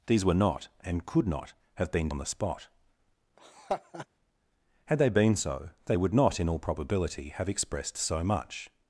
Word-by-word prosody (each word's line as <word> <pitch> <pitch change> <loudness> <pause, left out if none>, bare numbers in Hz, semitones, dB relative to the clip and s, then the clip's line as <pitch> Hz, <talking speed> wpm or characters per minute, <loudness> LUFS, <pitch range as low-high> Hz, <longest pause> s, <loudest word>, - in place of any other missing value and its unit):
These 110 -5 +4
were 90 -2 +5
not, 100 +2 +2
and 85 0 -4
could 165 0 +2
not, 75 -6 -4 0.2
have - - -2
been 80 -2 0
on 75 -1 -5
the 65 - -8
spot. - - -4 2.2
Had 155 - +2
they 145 -3 +6
been 110 -2 +5
so, 70 -6 -3 0.2
they - - +3
would 95 +4 +1
not, 140 +2 +6
in 85 - 0
all 80 -1 -1
probability, 75 - -3
have 95 +6 -5
expressed 100 - -2
so 80 0 0
much. 105 +2 -2
95 Hz, 170 wpm, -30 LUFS, 80-105 Hz, 2.2 s, they